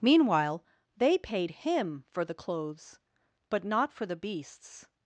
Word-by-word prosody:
Meanwhile, 175 - +6 0.3
they 275 +9 +6
paid 195 - -3
him 175 - -2
for 175 - -2
the 165 - -8
clothes, 155 -3 -7 0.5
but 210 -3 0
not 225 +8 +2
for 225 - -6
the 175 -4 -5
beasts. 170 -5 -10
185 Hz, 140 wpm, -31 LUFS, 160-240 Hz, 0.5 s, Meanwhile